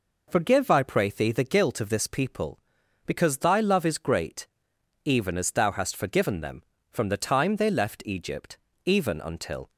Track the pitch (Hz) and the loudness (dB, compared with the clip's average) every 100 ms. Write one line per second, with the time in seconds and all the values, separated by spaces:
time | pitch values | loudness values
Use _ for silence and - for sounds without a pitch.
0 | _ _ _ 175 165 262 254 156 131 117 | _ _ _ -2 4 4 6 2 4 2
1 | 101 - 110 113 123 202 165 - 104 107 | 0 2 0 0 0 2 2 -2 -4 -2
2 | - - 131 - 78 - _ _ _ _ | -2 -4 -6 -4 -8 -8 _ _ _ _
3 | - - 170 131 170 202 214 190 160 151 | -8 0 0 2 2 2 2 2 2 -2
4 | - 104 80 - - _ _ _ _ _ | 0 0 0 -10 -18 _ _ _ _ _
5 | 151 127 95 87 90 - 104 98 90 - | 0 0 0 -2 -2 0 0 0 -6 -6
6 | 101 185 196 92 73 65 _ _ _ - | -2 0 0 -4 -6 -12 _ _ _ -4
7 | 104 101 - 131 170 214 220 160 104 - | 0 -2 0 0 2 0 0 0 -2 -4
8 | - 92 - 69 - - _ _ - 202 | -8 -6 -6 -8 -10 -20 _ _ 0 2
9 | 127 76 82 82 - 69 67 | 2 -4 -6 -8 -8 -8 -8